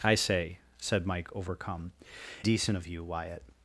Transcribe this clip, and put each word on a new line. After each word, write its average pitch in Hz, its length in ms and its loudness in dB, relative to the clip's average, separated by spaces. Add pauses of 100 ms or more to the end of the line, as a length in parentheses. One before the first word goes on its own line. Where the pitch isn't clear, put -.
"I 110 120 8
say," 90 440 2 (180)
said 95 280 0
Mike, 90 280 0
overcome, 90 580 -6 (500)
"decent 110 360 4
of 87 100 -4
you, 85 180 -6
Wyatt." 82 380 -6 (220)